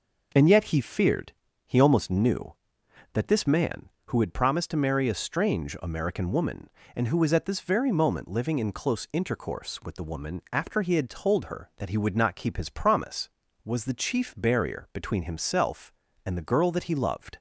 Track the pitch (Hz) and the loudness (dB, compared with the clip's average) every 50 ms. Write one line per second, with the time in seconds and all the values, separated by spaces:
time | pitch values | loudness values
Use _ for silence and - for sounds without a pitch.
0 | _ _ _ _ _ _ _ 143 143 165 202 214 208 - - 143 - - - - | _ _ _ _ _ _ _ 6 8 8 8 6 6 2 0 0 0 0 0 2
1 | 208 143 78 50 - - _ _ _ _ _ _ _ _ - 123 135 147 139 101 | 2 2 2 0 -4 -14 _ _ _ _ _ _ _ _ 6 6 8 8 8 4
2 | - - 90 95 110 123 85 53 - - - _ _ _ _ _ _ _ _ - | 4 2 0 2 4 2 2 0 -4 -12 -16 _ _ _ _ _ _ _ _ -20
3 | - _ _ 107 - - 208 220 - 143 143 170 160 - - - - - _ _ | -20 _ _ -4 2 2 2 2 4 2 2 2 2 0 -4 -8 -12 -20 _ _
4 | _ - - 117 110 87 _ - 123 131 143 170 170 - - 156 139 135 135 135 | _ -2 0 0 0 0 _ 0 2 2 2 0 -2 -2 -2 0 0 2 2 2
5 | 135 123 101 - - - - 165 202 220 135 85 73 71 - - - 87 80 80 | 0 0 -2 -4 -6 -6 -2 0 0 2 0 0 -2 -6 -8 -8 -6 -6 -4 -2
6 | 80 87 - - 92 87 104 160 170 113 52 50 50 - _ _ - - - - | -4 -4 -2 -2 -2 0 0 0 -2 -2 -4 -8 -14 -20 _ _ -20 -12 -6 -4
7 | 123 110 151 170 165 143 160 160 - - 196 - - - 185 226 269 277 202 156 | -2 0 2 2 2 2 2 0 0 -2 -8 -8 -4 -2 -2 0 0 0 2 2
8 | 160 139 92 71 55 - 92 113 123 156 160 135 110 104 - - - 143 117 - | 2 2 0 -2 -6 -4 -4 -4 -2 0 -2 -2 -2 -2 -4 -4 -2 -2 -2 -2
9 | - _ - 170 185 - 110 - - - 71 - - - - - - 85 - - | -4 _ -4 -4 -2 -4 -6 -6 -6 -8 -8 -8 -8 -12 -14 -12 -12 -12 -10 -8
10 | 85 78 80 71 71 76 85 - _ _ - 131 160 - - 220 190 170 175 160 | -8 -8 -8 -8 -6 -8 -8 -8 _ _ -4 -4 -4 -2 -4 -4 0 0 0 0
11 | 135 - - - - 196 208 175 - - - - - _ _ _ 95 85 95 107 | 0 -4 -10 -4 0 0 0 0 0 -6 -12 -12 -14 _ _ _ -8 -2 -2 0
12 | 101 107 90 113 117 101 - - - 113 - - 82 - _ - - 208 220 - | 0 0 2 2 0 0 -2 -4 -6 -4 -4 -4 -8 -8 _ 0 2 2 2 2
13 | - - - - - _ _ _ _ _ _ _ _ 107 117 120 - 131 123 - | -2 -6 -10 -12 -12 _ _ _ _ _ _ _ _ -6 -6 -4 -4 -6 -4 -4
14 | - - - 247 247 - - 98 92 117 123 120 87 65 50 - - _ _ - | -4 -2 -2 -2 -4 -4 -8 -2 0 2 2 2 0 -2 -4 -8 -12 _ _ -10
15 | - - 113 95 80 82 82 80 - - - 185 - - - - - - _ _ | -6 -2 -2 -2 -2 -4 -6 -6 -6 -2 0 0 0 0 -2 -10 -18 -20 _ _
16 | _ _ _ _ _ - 90 87 78 - 120 143 175 180 165 175 - - 165 143 | _ _ _ _ _ -4 -4 -4 -2 0 2 2 2 2 0 -2 -2 -2 -2 0
17 | 120 78 53 - - - - - | 0 -2 -2 -4 -10 -20 -20 -20